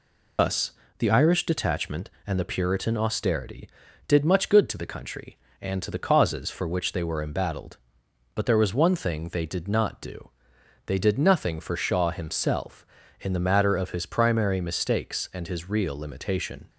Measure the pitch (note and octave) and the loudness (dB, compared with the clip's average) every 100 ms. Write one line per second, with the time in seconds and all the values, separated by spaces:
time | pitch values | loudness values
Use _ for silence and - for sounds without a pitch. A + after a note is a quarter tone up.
0 | _ _ _ - D#2+ - - _ _ _ | _ _ _ 0 2 0 -6 _ _ _
1 | G#2+ A2+ D#3 F3 - D#3+ F2+ D2+ - D#2 | 4 6 6 2 0 0 0 0 -2 -6
2 | G2 _ - F#2 F2 - F2+ F#2+ - A2+ | -6 _ -4 -2 0 -2 0 0 0 0
3 | A2 - G2 D#2 C2 A1 - _ - - | -2 0 0 -2 -4 -12 -14 _ -20 -20
4 | - D3 D3 F#3+ - G#3 A2+ E2+ E2+ - | 2 4 4 2 6 4 4 -6 -8 -8
5 | - - - - _ _ F#2+ F#2+ - - | -10 -10 -12 -18 _ _ -6 -4 -4 -6
6 | - D3+ G2+ D2+ C#2 - E2+ F2+ - F#2 | 2 4 4 0 -8 -4 -2 -2 -2 -2
7 | E2+ D#2 D2+ D2+ F2+ C#2+ G#1+ - _ _ | -2 -2 -2 -2 -2 -4 -10 -18 _ _
8 | _ _ _ - G#2+ A2 G2+ A2 E3+ F#3 | _ _ _ -4 0 2 2 2 2 2
9 | F2+ D#2 E2 F2 E2 F2+ F2+ A2 A2 - | -2 -4 -4 -4 -2 -4 0 0 0 -4
10 | - - - _ _ _ _ _ - G2 | -12 -12 -16 _ _ _ _ _ -2 2
11 | G#2+ G#2+ E3 F#3 - D#2+ - F2 - F#2 | 2 4 4 4 2 -4 -4 -4 0 0
12 | E2+ E2 D#2+ - - F2+ - - _ - | 0 -2 -6 -4 -2 -2 -4 -18 _ -20
13 | - _ G2 F#2 F2+ G2 G2+ F#2 F#2 F2 | -20 _ -2 0 4 4 4 2 -2 -4
14 | - - A#2 A2+ G2+ F#2+ E2+ - - A2 | -4 2 2 4 2 0 -2 -4 0 -2
15 | - - - F#2 E2+ F2 F2 G#2+ F2 C#2+ | -2 -10 -8 -8 -4 -6 -2 -2 0 -2
16 | D2+ C2+ - F#2 - - - | -6 -6 -2 -2 -2 -10 -14